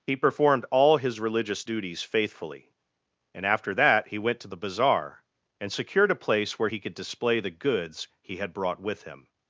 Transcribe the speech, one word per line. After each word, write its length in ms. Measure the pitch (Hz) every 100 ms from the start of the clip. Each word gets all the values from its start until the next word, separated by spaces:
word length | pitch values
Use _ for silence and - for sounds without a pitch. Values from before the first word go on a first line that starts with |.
He 100 | -
performed 500 | 135 151 147 147 135 -
all 260 | 131 143 151
his 220 | 127 107
religious 440 | 110 113 104 98
duties 420 | - 113 95 82
faithfully, 680 | - 113 107 - 80 69 _ _ _ _ _ _ _
and 100 | -
after 300 | 95 107 -
that 340 | 196 143 110 -
he 100 | 104
went 220 | 110 117
to 80 | 104
the 80 | 92
bazaar 680 | 101 92 135 98 73 - _ _ _ _
and 120 | 101
secured 380 | - 113 190 202
a 60 | 175
place 420 | - 107 104 -
where 100 | 107
he 140 | 107
could 140 | 104
display 460 | 90 92 - 120 117
the 100 | 98
goods 580 | 82 139 110 82 76 - _
he 160 | - 90
had 160 | 98
brought 280 | 82 92 87
with 220 | 98 98
him. 240 | 80 69 _ _